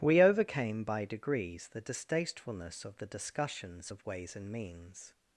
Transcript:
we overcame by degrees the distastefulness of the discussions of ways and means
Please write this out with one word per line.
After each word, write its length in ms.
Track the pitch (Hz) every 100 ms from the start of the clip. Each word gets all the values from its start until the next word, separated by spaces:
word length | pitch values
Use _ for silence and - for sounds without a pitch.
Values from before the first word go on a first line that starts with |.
we 180 | 147 165
overcame 640 | 185 208 208 143 117 107
by 220 | 110 107
degrees 640 | 101 107 - 135 87 85 -
the 100 | 120
distastefulness 1040 | 107 127 - 160 170 - - 101 170 -
of 120 | 104 101
the 80 |
discussions 880 | 104 104 - - 147 - 95 87 -
of 160 | 98 -
ways 300 | 92 90 104
and 160 | 101
means 600 | 117 95 85 87 95 - _ _